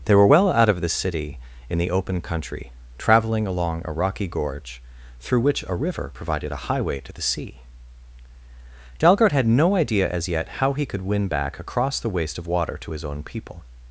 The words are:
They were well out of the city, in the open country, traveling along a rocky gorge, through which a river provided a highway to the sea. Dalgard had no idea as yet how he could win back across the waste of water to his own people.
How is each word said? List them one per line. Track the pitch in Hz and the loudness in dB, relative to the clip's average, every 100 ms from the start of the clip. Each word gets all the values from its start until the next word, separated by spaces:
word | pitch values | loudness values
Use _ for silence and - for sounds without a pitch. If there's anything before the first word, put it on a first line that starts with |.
They | - | 6
were | 101 101 | 6 8
well | 156 202 | 8 6
out | 117 110 | 4 4
of | 90 | 2
the | 85 | -2
city, | - 95 85 76 73 - - - | -2 -2 -4 -6 -8 -16 -18 -4
in | 85 | -2
the | 87 | 0
open | 92 - 92 | 0 -2 -4
country, | - 82 - 73 - - - - | -2 -4 -4 -10 -10 -16 -20 -6
traveling | - 113 110 110 104 | 4 4 4 0 0
along | 90 85 82 | 0 0 -2
a | - | -4
rocky | 78 92 - 92 | -2 -2 -2 -4
gorge, | 80 73 69 - - - - - - | -2 -4 -4 -12 -16 -18 -20 -20 -16
through | - 123 | 0 2
which | 131 139 | 2 0
a | - 92 | -4 -2
river | 165 - 71 | -2 -4 -8
provided | - 80 76 78 | -6 -2 -2 -2
a | 71 - | -6 -4
highway | 135 90 69 | -2 -2 -4
to | - | -6
the | - | -6
sea. | - - - - - - - - - - - - - - - - - - | -4 -4 -8 -14 -20 -20 -20 -20 -20 -20 -20 -20 -20 -20 -20 -20 -20 4
Dalgard | 160 196 220 | 4 6 6
had | 143 117 | 4 4
no | 120 170 202 | 4 4 2
idea | 139 104 92 | 2 2 2
as | 87 87 | 0 -2
yet | 80 - - | -2 -4 -2
how | 135 | -2
he | 139 143 | 0 -4
could | 95 | -4
win | 92 104 98 | 0 0 0
back | 73 69 - | 0 -2 -6
across | - - 135 - | -6 -2 -2 -2
the | 113 | -2
waste | 90 80 - | 0 -2 -4
of | 82 | -2
water | 87 78 69 | 0 0 -4
to | - | -8
his | 78 | -6
own | 76 73 | -6 -6
people. | 69 113 - 87 - - - | -8 -10 -10 -16 -16 -20 -20